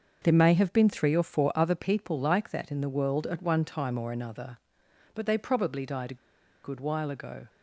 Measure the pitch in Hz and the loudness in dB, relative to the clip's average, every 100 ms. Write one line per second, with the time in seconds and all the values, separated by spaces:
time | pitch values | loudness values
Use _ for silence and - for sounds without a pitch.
0 | _ _ 170 165 165 170 190 226 220 - | _ _ 4 6 6 6 4 4 4 4
1 | 147 160 170 - 139 - 165 180 - 214 | 0 2 0 0 0 2 0 0 -2 -2
2 | - 151 143 185 - - - 143 143 135 | -2 -2 0 0 -2 -10 -6 -6 -4 -2
3 | 139 143 156 170 175 160 156 - 135 120 | -2 -2 -4 -4 0 0 0 -4 -4 -4
4 | 117 120 120 107 123 120 _ _ _ _ | -6 -6 -8 -10 -12 -14 _ _ _ _
5 | _ - 214 214 - 247 175 135 131 135 | _ -8 -2 -2 0 0 0 -2 -6 -6
6 | 123 127 _ _ _ _ - 127 143 156 | -6 -10 _ _ _ _ -10 -6 -4 -2
7 | 151 135 127 123 123 _ | -2 -6 -10 -12 -16 _